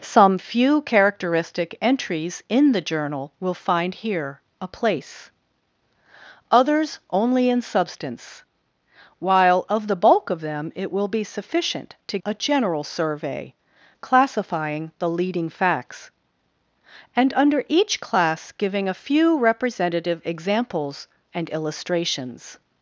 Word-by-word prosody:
Some 195 -5 +6
few 260 +9 +2
characteristic 185 - +1
entries 180 -9 -1
in 275 +6 +5
the 195 -7 +1
journal 150 -3 -4
will 185 -1 -2
find 180 0 -1
here 165 -11 -5 0.2
a 185 - -8
place; 190 - -4 1.2
others, 300 +6 +4
only 250 +6 +3
in 245 0 +1
substance; 175 - -5 0.8
while 185 0 +5
of 210 +1 -1
the 200 - 0
bulk 340 - +5
of 175 -3 -4
them 155 0 -6
it 190 +1 -7
will 200 +1 -1
be 220 +2 -2
sufficient 210 - -4
to 200 - -3
a 210 +1 -4
general 210 - 0
survey, 155 -1 -5 0.4
classifying 170 - 0
the 175 -2 -1
leading 175 -1 -3
facts, 345 - -2 1.0
and 260 +2 +3
under 280 0 +3
each 400 +7 +2
class 160 -3 0
giving 200 -1 -2
a 185 - -1
few 310 - +2
representative 175 -8 0
examples 170 -3 -3 0.3
and 165 -2 -5
illustrations. 155 -4 -4
190 Hz, 120 wpm, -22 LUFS, 165-240 Hz, 1.2 s, Some